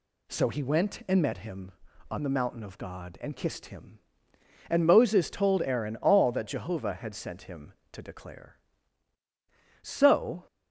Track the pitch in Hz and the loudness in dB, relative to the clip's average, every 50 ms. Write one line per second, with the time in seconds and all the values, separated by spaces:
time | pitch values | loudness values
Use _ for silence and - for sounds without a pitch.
0 | _ _ _ _ _ _ - - 147 117 - 151 135 123 151 160 190 196 - - | _ _ _ _ _ _ -2 0 0 0 0 -2 -2 0 0 0 0 -2 -6 -10
1 | - - 190 190 156 123 110 - - 110 95 98 92 95 - _ - - _ - | -4 2 2 2 2 2 -2 -4 -10 -10 -10 -10 -12 -12 -14 _ -20 -20 _ -20
2 | - - - 151 147 139 139 135 123 123 - 117 107 98 95 - 117 92 90 92 | -10 -6 -4 -4 -2 0 0 0 0 -2 -4 -6 -10 -10 -10 -10 -10 -8 -8 -8
3 | 90 90 90 - - 143 147 - - 165 - - - - 104 82 - 101 107 - | -10 -12 -10 -10 -8 -8 -8 -4 -4 -4 -4 -6 -12 -14 -14 -14 -14 -18 -20 -20
4 | _ _ _ _ _ _ _ _ _ _ _ - - - 160 170 165 160 185 220 | _ _ _ _ _ _ _ _ _ _ _ -20 -6 -2 0 2 6 8 8 8
5 | 247 208 220 196 160 - - - 202 196 190 185 - 135 127 120 107 107 110 113 | 8 8 4 2 2 2 -2 0 2 2 2 2 0 0 -2 -2 -2 -4 -6 0
6 | - 156 196 202 147 123 117 127 110 - - 120 104 165 180 147 113 104 90 - | 4 6 6 6 6 4 2 -2 -4 -2 -6 -6 -4 -4 -4 -2 -2 -4 -4 -4
7 | 123 110 90 - - - 87 95 - - 87 78 73 - - _ _ _ - - | -6 -8 -8 -8 -8 -8 -10 -10 -10 -12 -12 -12 -12 -16 -18 _ _ _ -16 -14
8 | - - - - - 82 - - - - - _ _ _ _ _ _ _ _ _ | -14 -12 -14 -14 -14 -14 -14 -14 -18 -20 -20 _ _ _ _ _ _ _ _ _
9 | _ _ _ _ _ _ _ _ _ _ _ _ _ _ _ _ - - - - | _ _ _ _ _ _ _ _ _ _ _ _ _ _ _ _ -16 -14 0 4
10 | 269 285 - - 80 98 147 180 - _ _ _ _ _ | 6 6 6 4 0 -6 -8 -8 -12 _ _ _ _ _